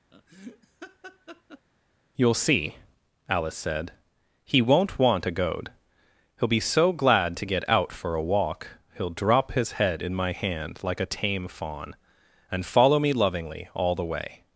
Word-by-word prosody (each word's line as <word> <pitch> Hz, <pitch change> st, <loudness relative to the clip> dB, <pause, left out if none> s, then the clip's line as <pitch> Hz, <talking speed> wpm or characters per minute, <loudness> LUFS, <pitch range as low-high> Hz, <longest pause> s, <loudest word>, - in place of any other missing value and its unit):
'You'll 120 Hz, -3 st, +5 dB
see,' -, -, +2 dB, 0.5 s
Alice 80 Hz, -1 st, -2 dB
said, -, -, -5 dB, 0.5 s
'he 135 Hz, -, +4 dB
won't 145 Hz, -, +3 dB
want 125 Hz, -7 st, +3 dB
a -, -, +1 dB
goad. 85 Hz, -, -4 dB, 0.7 s
He'll 120 Hz, -, +1 dB
be 115 Hz, -1 st, +3 dB
so 165 Hz, +9 st, +3 dB
glad 130 Hz, -, +3 dB
to 100 Hz, -, -6 dB
get 95 Hz, -3 st, -3 dB
out -, -, +3 dB
for 85 Hz, -, -6 dB
a 80 Hz, -, -2 dB
walk 100 Hz, +5 st, -2 dB, 0.3 s
he'll 90 Hz, -, -4 dB
drop 110 Hz, +9 st, +2 dB
his 125 Hz, -4 st, -1 dB
head -, -, 0 dB
in 90 Hz, +1 st, -5 dB
my 95 Hz, -1 st, -2 dB
hand 85 Hz, -4 st, -5 dB
like -, -, -3 dB
a -, -, -2 dB
tame 95 Hz, -3 st, -3 dB
fawn, 75 Hz, -4 st, -10 dB, 0.5 s
and 90 Hz, -1 st, -4 dB
follow 135 Hz, +4 st, +6 dB
me 145 Hz, -1 st, +2 dB
lovingly 90 Hz, -, -2 dB
all 90 Hz, -1 st, 0 dB
the 90 Hz, -, -4 dB
way. 85 Hz, +1 st, -7 dB
95 Hz, 150 wpm, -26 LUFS, 85-120 Hz, 0.7 s, follow